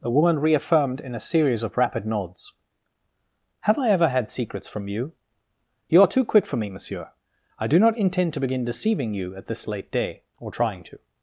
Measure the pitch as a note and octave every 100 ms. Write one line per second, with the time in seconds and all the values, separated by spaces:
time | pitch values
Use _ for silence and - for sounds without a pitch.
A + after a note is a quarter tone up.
0 | B2 B2+ E3+ D#3 D#3 D3+ - D#3+ C#3 C3
1 | C3 A#2+ - D#3+ D3 A2+ A2 - B2 A2+
2 | G#2+ A2 F2+ - - _ _ _ _ _
3 | _ _ _ _ _ _ - A#3+ B3 F#3
4 | D#3+ B2+ A2+ - A#2 G2 - G#2 G2+ G2+
5 | C#3+ _ _ _ _ _ _ _ _ F3
6 | F#3+ C4 B3+ A3 - B2 G#2 F#2 - F2+
7 | - _ _ _ _ _ A2 D#3+ A3+ A#3
8 | F#3+ F3+ F3 - C3 C3 A#2+ - A3 F#3+
9 | A#2 G2+ F#2 F#2+ - A2+ - G#2 - B2+
10 | G2 E2 _ _ A2+ - A#2 F#2+ F2+ -
11 | _ _